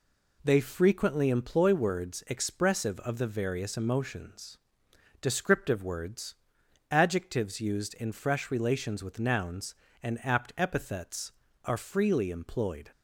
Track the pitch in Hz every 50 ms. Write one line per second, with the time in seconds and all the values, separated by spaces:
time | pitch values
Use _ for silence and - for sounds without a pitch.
0 | _ _ _ _ _ _ _ _ - 143 139 143 127 - - - 180 196 196 -
1 | - 185 135 151 143 135 123 123 127 - - 160 180 196 196 160 117 101 92 87
2 | 90 90 - - - - 131 - - - - _ 175 190 190 - - 110 92 -
3 | - 123 117 117 131 110 101 107 98 95 92 90 95 104 - 120 113 113 123 139
4 | 135 - - 90 82 85 - - - - - _ _ _ _ _ _ _ _ _
5 | _ _ _ _ - 131 - - - - 190 - - - 120 98 95 92 87 82
6 | 82 92 113 - - - - _ _ _ _ _ _ _ _ _ _ _ 147 151
7 | 170 180 180 185 - _ - 131 110 101 - - 113 104 101 101 104 - - -
8 | 120 113 107 - - 139 139 139 - - 139 117 113 117 135 131 - 117 104 98
9 | 98 95 - - 113 123 127 110 90 87 85 95 - - - _ _ _ _ _
10 | - 120 117 117 - 131 123 120 - - - - 180 180 - 139 - - 107 92
11 | 85 _ - - - - _ _ _ _ _ _ - - 120 107 - - - 196
12 | 208 208 190 135 101 90 87 85 85 - - 127 110 95 80 71 - - _ _